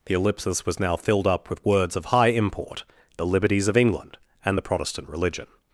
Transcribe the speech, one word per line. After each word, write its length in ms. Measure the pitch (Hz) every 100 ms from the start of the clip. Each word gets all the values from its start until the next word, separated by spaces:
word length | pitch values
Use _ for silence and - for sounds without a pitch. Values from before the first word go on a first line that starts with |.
The 80 | -
ellipsis 500 | 92 98 101 98 90
was 140 | - -
now 160 | 95
filled 320 | 85 - 104 95
up 220 | 90 -
with 160 | 90
words 300 | 104 101 90
of 100 | 90
high 240 | 80 123 120
import, 540 | 117 101 - - - - _ _ -
"The 80 |
liberties 420 | 85 95 101 101 98
of 100 | 107
England 400 | 120 85 - - _ _
and 140 | 101 95
the 60 |
Protestant 480 | - 90 76 - 73
religion." 380 | 82 87 - - _ _